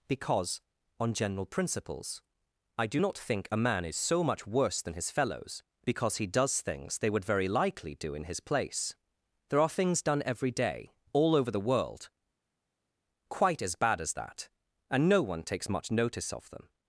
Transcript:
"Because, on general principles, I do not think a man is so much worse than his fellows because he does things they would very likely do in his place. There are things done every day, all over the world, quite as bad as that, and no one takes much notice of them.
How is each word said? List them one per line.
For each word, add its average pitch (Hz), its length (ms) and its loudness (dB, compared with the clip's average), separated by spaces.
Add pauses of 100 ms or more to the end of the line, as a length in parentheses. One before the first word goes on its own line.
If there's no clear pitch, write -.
"Because, 113 540 0 (380)
on 113 140 0
general 98 320 0
principles, - 760 -4 (560)
I 113 100 2
do 135 140 2
not 190 180 2
think 101 340 -2
a 107 60 2
man 110 280 2
is 78 120 -6
so 170 260 2
much 131 240 0
worse 110 340 0
than 82 120 -6
his 82 180 -6
fellows 104 520 -4 (220)
because 117 320 0
he 107 100 -2
does 123 340 2
things - 380 -6
they 113 100 2
would 104 160 0
very 98 220 2
likely 107 480 -2
do 73 180 -6
in 78 120 -6
his 87 140 -6
place. - 560 -4 (540)
There 143 120 4
are 160 80 4
things 180 340 2
done 147 200 2
every 127 280 -2
day, 98 400 -2 (220)
all 160 220 6
over 123 160 4
the 101 160 0
world, 92 420 0 (1200)
quite 185 320 2
as 95 140 -2
bad 107 260 2
as 78 120 -4
that, - 360 -10 (400)
and 135 180 4
no 196 140 6
one 87 220 -2
takes - 260 -4
much 98 220 -2
notice 113 420 0
of - 160 -12
them. - 200 -18 (200)